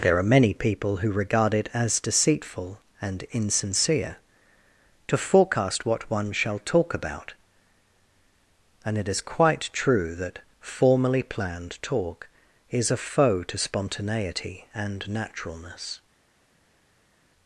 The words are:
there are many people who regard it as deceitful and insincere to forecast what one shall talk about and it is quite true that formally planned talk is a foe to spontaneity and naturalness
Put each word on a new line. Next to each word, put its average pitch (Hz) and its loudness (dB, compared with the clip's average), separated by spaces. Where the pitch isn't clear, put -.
there 87 4
are 101 4
many 117 6
people 101 -2
who 104 0
regard 104 2
it 107 0
as 117 0
deceitful 104 -2
and 95 -6
insincere 104 -2
to 135 2
forecast - 2
what 113 0
one 104 -2
shall 104 -2
talk 170 2
about 78 -8
and 107 -2
it 101 -2
is 98 -2
quite 156 2
true 90 2
that 90 -6
formally 127 4
planned 87 -8
talk 92 -4
is 120 0
a 127 0
foe 107 2
to - -8
spontaneity 98 -4
and 101 -6
naturalness 87 -10